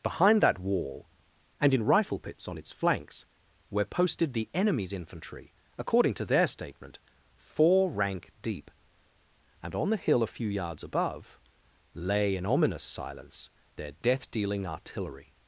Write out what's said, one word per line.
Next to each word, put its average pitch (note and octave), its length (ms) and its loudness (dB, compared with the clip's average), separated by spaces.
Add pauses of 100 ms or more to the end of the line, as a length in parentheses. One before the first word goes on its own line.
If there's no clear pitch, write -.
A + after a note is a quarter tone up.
Behind G3+ 380 4
that G#2 180 4
wall, E2 480 -2 (520)
and C#3+ 140 6
in A#2+ 100 2
rifle C3+ 360 2
pits - 280 -10
on F2 100 -6
its D#2 140 -12
flanks, B2 540 -2 (460)
w'ere G2+ 180 0
posted E3+ 440 0
the A2+ 200 -2
enemy's D3+ 400 0
infantry, E2 600 -10 (240)
according G#3+ 380 2
to G#2+ 100 -4
their C#3 220 4
statement, - 520 -10 (360)
four F#3 540 4
rank G2 420 -2 (100)
deep, G2+ 300 -6 (880)
and F2 140 -6
on B2+ 140 0
the G#3+ 80 0
hill B2+ 260 2
a A2 40 0
few - 200 -4
yards F2+ 360 -4
above D#2+ 560 -6 (540)
lay G2+ 420 0
in F2+ 100 -4
ominous A2+ 380 0
silence C#2 680 -10 (260)
their D2+ 160 -8 (100)
death B2+ 300 0
dealing G2+ 340 -2
artillery. D#2+ 720 -8 (140)